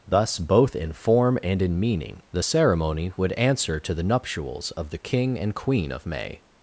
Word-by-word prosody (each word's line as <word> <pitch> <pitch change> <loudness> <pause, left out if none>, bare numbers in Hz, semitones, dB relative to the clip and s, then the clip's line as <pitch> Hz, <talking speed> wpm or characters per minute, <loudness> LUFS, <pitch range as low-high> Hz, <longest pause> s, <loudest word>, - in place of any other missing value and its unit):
Thus - - +2
both - - +4
in 80 0 -5
form 125 +6 +4
and 95 +2 0
in 90 -2 0
meaning 105 -6 -3
the 90 0 -2
ceremony 85 - +2
would 95 0 0
answer 120 - +1
to 95 - -4
the 85 0 -4
nuptials 120 +7 -2
of 80 -2 -9
the - - -7
King 125 -1 -1
and 105 +1 -3
Queen 105 - -1
of 65 - -10
May. - - -8
95 Hz, 190 wpm, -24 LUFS, 80-125 Hz, -, both